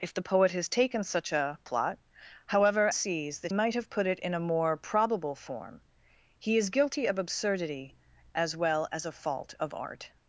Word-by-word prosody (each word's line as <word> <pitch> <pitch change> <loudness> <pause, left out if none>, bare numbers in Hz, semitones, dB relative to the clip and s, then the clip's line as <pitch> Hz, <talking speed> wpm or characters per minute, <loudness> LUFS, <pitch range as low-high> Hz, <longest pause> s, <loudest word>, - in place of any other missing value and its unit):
If 180 - -7
the 185 - -2
poet 190 0 +5
has 180 -2 -2
taken 245 +1 +2
such 175 -3 -2
a 145 0 0
Plot, - - -2 0.5
however, 205 +1 +5
sees 155 -9 -1
that 175 +2 -4
might 215 +3 +2
have 240 -1 -3
put 200 -3 0
it 185 0 +1
in 180 - -3
a 170 - 0
more 165 -1 +1
probable 215 -6 0
form, - - -12 0.6
he 220 0 0
is 215 -3 +3
guilty 280 +3 +2
of 195 - +1
absurdity 170 -7 -2 0.4
as 165 -1 0
well 160 -2 +1
as 160 +1 -4
a 165 - -5
fault - - -6
of - - -4
art. - - -10
185 Hz, 185 wpm, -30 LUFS, 160-210 Hz, 0.6 s, poet